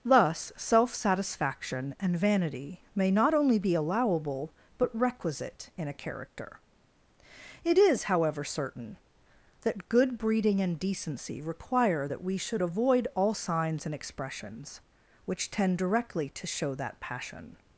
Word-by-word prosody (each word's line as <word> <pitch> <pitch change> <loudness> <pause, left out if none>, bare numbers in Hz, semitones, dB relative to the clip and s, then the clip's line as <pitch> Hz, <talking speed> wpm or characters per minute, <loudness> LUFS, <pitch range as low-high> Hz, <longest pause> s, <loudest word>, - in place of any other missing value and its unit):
Thus 235 - +5
self 235 +1 +4
satisfaction 150 - -1
and 180 -3 0
vanity 175 -5 0
may 190 -1 +3
not 250 +10 +5
only 270 -7 +5
be 190 -3 +1
allowable, 160 - 0 0.3
but 250 - +3
requisite 230 - -3
in 165 -4 -5
a 145 - -6
character. 140 - -10 1.0
It 340 +1 +3
is, 380 - +7
however, 160 -6 +1
certain, 130 -6 -6 0.6
that 210 -5 -3
good 245 +1 +4
breeding 220 -2 +2
and 175 -5 -1
decency 175 -10 -5
require 165 - 0
that 145 +5 -6
we 190 +1 -2
should 220 +3 -3
avoid 240 +8 +2
all 205 +4 +3
signs 160 -4 -2
and 155 - -4
expressions, 135 -3 -9 0.4
which - - -3
tend 185 -3 +1
directly 185 - 0
to 185 - -10
show 145 -6 -2
that - - -7
passion. - - -9
185 Hz, 135 wpm, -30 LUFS, 155-225 Hz, 1.0 s, is